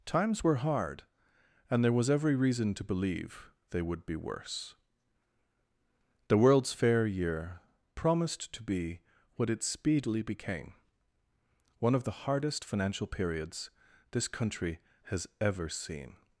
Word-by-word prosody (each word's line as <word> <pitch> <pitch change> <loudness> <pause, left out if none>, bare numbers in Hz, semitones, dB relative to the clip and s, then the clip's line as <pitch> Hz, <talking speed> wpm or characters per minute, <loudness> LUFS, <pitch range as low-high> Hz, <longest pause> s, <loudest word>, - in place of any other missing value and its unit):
Times 205 +5 +1
were 160 -2 +6
hard 145 +2 -1 0.7
and 120 -1 +4
there 120 0 +6
was 120 +1 +3
every 145 0 +4
reason 125 -5 +2
to 105 - -7
believe 95 -3 -4 0.2
they 90 - -2
would 85 0 -5
be 85 - -5
worse. 80 - -7 1.5
The 105 - +6
World's 135 +3 +8
Fair 115 -3 +4
year 90 -3 -3 0.4
promised 165 0 +1
to 115 - -9
be 85 -5 -4 0.3
what 120 -2 0
it 115 -1 -1
speedily 135 -8 +1
became 110 -1 -7 1.1
one 120 +3 +4
of 130 - +1
the - - -3 0.2
hardest 140 +1 0
financial 100 0 -2
periods 85 -5 -4 0.4
this 120 -1 0
country 90 -7 -3 0.3
has - - -4
ever 95 -6 0
seen. 70 -4 -7
110 Hz, 130 wpm, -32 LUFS, 90-135 Hz, 1.5 s, World's